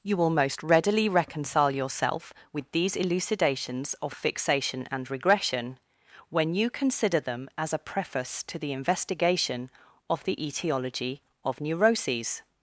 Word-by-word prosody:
You 205 0 0
will 165 -2 +4
most 140 -3 +1
readily 205 +7 +5
reconcile 150 -6 +2
yourself 135 +4 -2 0.2
with 145 -2 -7
these 180 +4 +1
elucidations 175 - 0
of 145 -2 -5
fixation 130 -2 0
and 135 -1 -5
regression, 130 -5 +2 0.5
when 160 0 +1
you 215 +6 +2
consider 240 - +1
them 130 -1 -6
as 155 0 -3
a 155 - 0
preface 135 -10 -4
to 165 - -8
the 150 -2 -4
investigation 170 -3 +1 0.4
of 165 -4 -1
the 190 -4 -2
etiology 135 -3 -3 0.2
of 130 - -3
neuroses. 160 - +2
155 Hz, 135 wpm, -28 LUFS, 135-180 Hz, 0.5 s, readily